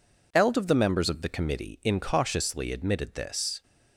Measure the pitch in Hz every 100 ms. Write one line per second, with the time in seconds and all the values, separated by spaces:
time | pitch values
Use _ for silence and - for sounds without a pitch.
0 | _ _ _ 160 220 247 185 139 104 90
1 | 85 76 82 - 80 69 - 53 110 98
2 | - 160 131 85 - 71 62 64 95 95
3 | 62 - 50 - - - _ _ _